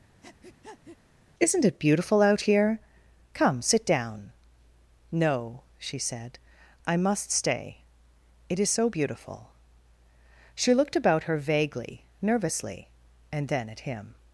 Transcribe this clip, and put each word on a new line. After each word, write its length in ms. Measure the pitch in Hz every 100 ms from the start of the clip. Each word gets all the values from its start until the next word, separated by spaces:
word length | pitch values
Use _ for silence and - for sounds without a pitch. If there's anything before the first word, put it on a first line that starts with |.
| _ _ - - 359 _ 403 480 - 320 _ _ _ _
"Isn't 260 | 339 370
it 140 | 220 -
beautiful 420 | 151 156 - 214
out 200 | 202 208
here? 380 | - 208 214 220 _ _ _ _ _
Come, 280 | - 262 127
sit 240 | - 226
down." 460 | - 147 117 107 101 _ _ _ _ _ _ _ _
"No," 500 | 165 160 131 117 120 _ _
she 220 | - 135
said. 400 | - 117 120 - _ _ - _ -
"I 100 | 175
must 340 | 190 202 -
stay. 500 | - 160 120 101 - _ _ _ _ _ _ _
It 100 | 180
is 100 | 202
so 200 | - 233
beautiful!" 640 | 165 135 - - 101 113 _ _ _ _ _ _ _ _ - -
She 180 | - -
looked 220 | 247 302
about 300 | 339 208 160
her 120 | - 156
vaguely, 680 | 139 151 151 127 - - _ _
nervously, 680 | 202 233 165 - 107 95 - _ _ _ _
and 160 | 151 139
then 200 | 143 110
at 120 | 110
him. 340 | - 110 104 - _